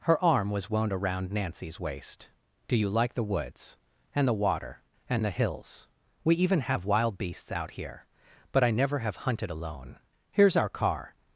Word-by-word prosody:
Her 165 -2 +5
arm 140 - +5
was 100 -2 -1
wound 110 -1 0
around 95 -1 -2
Nancy's 95 -6 -4
waist. - - -4 0.4
"Do - - +2
you 105 -3 +2
like 115 +4 +2
the 115 -4 -2
woods? 100 -4 -4 0.4
And 140 -2 +4
the 110 -4 +1
water? 105 - -1 0.3
And 120 -3 +1
the 105 -5 -2
hills? - - -2 0.3
We 165 +1 +6
even 180 -2 +4
have 100 -5 -1
wild 105 -1 +2
beasts 90 -4 -5
out - - -3
here, - - -10 0.4
but 135 - +5
I 120 - +5
never 135 +5 +2
have 105 -2 -5
hunted 110 -6 -1
alone. 80 -5 -9 0.3
Here's 200 -2 +7
our 105 - +3
car. - - -2
110 Hz, 180 wpm, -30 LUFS, 95-130 Hz, 0.4 s, Here's